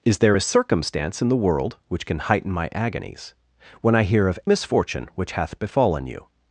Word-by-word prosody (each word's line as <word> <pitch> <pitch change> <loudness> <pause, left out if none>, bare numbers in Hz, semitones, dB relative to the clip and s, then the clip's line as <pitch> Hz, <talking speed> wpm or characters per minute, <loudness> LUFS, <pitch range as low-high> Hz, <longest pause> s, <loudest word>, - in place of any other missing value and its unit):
Is 110 -5 +3
there 105 0 +6
a 100 - +3
circumstance 245 - 0
in 120 - +2
the 130 - +3
world 95 - 0
which - - -5
can - - -4
heighten 95 - 0
my 85 -2 -3
agonies, 115 +3 -6 0.5
when 115 0 +4
I 110 - +5
hear 100 -1 +3
of 90 - -5
misfortune 205 -2 0
which - - -5
hath - - -4
befallen 65 - +1
you? - - -12
105 Hz, 195 wpm, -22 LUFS, 90-115 Hz, 0.5 s, there